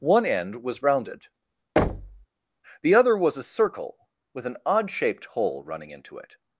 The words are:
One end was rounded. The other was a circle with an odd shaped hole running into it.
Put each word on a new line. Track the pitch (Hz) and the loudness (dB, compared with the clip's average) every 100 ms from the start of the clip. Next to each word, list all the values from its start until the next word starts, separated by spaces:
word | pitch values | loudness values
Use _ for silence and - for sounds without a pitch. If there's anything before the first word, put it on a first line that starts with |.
One | 139 220 | 4 4
end | 202 98 90 117 | 4 -2 -2 -8
was | 123 117 | -8 -2
rounded. | 139 139 113 - - _ _ _ _ - - - - - _ _ _ _ - - | 0 0 -2 -14 -20 _ _ _ _ 0 0 -6 -14 -20 _ _ _ _ -20 -4
The | 156 | 4
other | 208 254 214 | 6 6 4
was | 165 135 | 2 0
a | |
circle | - - 208 98 78 _ _ _ _ | -8 0 0 0 -12 _ _ _ _
with | 131 | -10
an | 120 123 - | -10 -6 -2
odd | 208 202 | 0 -2
shaped | - 127 98 | -2 -2 -2
hole | - - 98 67 | -10 -4 -2 -4
running | 71 80 76 | -10 -12 -12
into | 71 - 71 | -18 -18 -18
it. | - - _ | -18 -20 _